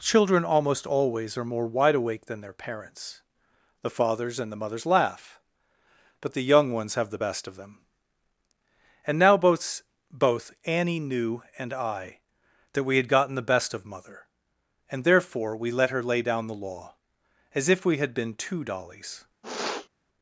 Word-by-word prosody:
Children 195 -6 +5
almost 150 -4 +1
always 120 -5 -1
are 120 - -4
more 120 0 -3
wide 135 +6 +4
awake 115 -5 -2
than 115 -3 -10
their 100 -1 -15
parents. 105 -5 -11 0.6
The - - -2
fathers 120 +1 -1
and 115 -4 -6
the - - -9
mothers 110 +2 -7
laugh; 185 +2 +1 0.8
but - - -6
the - - -2
young 145 -1 +6
ones 110 -2 -3
have 115 -4 -2
the 110 - -9
best 105 - -4
of 95 - -14
them. 100 +2 -19 1.2
And 150 +1 -1
now 195 +3 +9
both 175 -3 +2 0.3
both 125 -5 +1
Annie 170 0 0
knew, 120 -5 -3 0.2
and 130 0 -7
I, 105 -7 -6 0.5
that 140 - 0
we 130 0 +1
had 130 -2 +3
gotten 135 +1 +4
the 130 - -3
best 125 0 +2
of 115 - -8
mother; 95 -3 -17 0.6
and 135 -2 -7
therefore 170 -12 +3
we 120 +1 -4
let 130 +1 +3
her 130 -2 -2
lay 120 0 +1
down 115 -1 -2
the 110 - -8
law, 95 -4 -12 0.6
as 140 +2 +1
if 185 0 +4
we 170 -5 +2
had 140 -4 -2
been 115 -4 -4
two 180 - -5
dollies. 90 - -10
120 Hz, 170 wpm, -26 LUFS, 110-145 Hz, 1.2 s, now